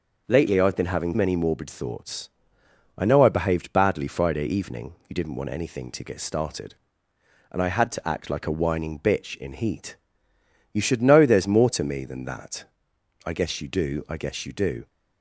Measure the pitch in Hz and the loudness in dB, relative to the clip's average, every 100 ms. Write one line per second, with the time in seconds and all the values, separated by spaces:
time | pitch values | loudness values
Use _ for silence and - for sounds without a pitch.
0 | _ _ - 120 - 95 98 92 87 90 | _ _ 2 2 4 4 4 2 -2 0
1 | 85 110 92 90 82 78 73 - 65 58 | -2 0 0 2 0 -2 -6 -8 -8 -8
2 | - - - _ _ _ _ _ _ - | -12 -14 -14 _ _ _ _ _ _ -2
3 | 98 143 123 92 90 90 - 98 98 85 | 4 6 6 4 0 0 0 2 2 0
4 | 69 - 85 73 69 98 90 58 64 85 | -6 0 0 0 -2 -2 -4 -10 -12 -16
5 | _ 82 78 64 69 71 85 69 62 - | _ -6 -4 -6 -6 -6 -8 -8 -12 -12
6 | - - - 80 78 - - - _ _ | -12 -12 -6 -4 -4 -8 -14 -18 _ _
7 | _ _ _ _ _ - 90 98 113 - | _ _ _ _ _ -2 -2 2 0 0
8 | 82 78 - 76 - 78 82 80 80 76 | -4 -6 -4 -6 -4 0 0 0 -4 -2
9 | 107 90 - - 69 69 110 80 - - | 0 0 -4 -12 -12 -6 -6 -6 -12 -20
10 | _ _ _ _ _ _ _ 104 - 120 | _ _ _ _ _ _ _ -4 0 2
11 | 127 151 143 101 95 104 120 - 73 69 | 8 8 8 4 6 4 4 2 -4 -6
12 | 65 65 65 60 - - - _ _ _ | -8 -10 -8 -10 -12 -16 -16 _ _ _
13 | _ _ - 85 85 - 69 95 73 73 | _ _ -8 -2 -2 -4 -4 -2 -2 -4
14 | - 82 71 - 71 67 95 60 - _ | -6 -6 -6 -8 -12 -4 -4 -4 -12 _
15 | _ _ | _ _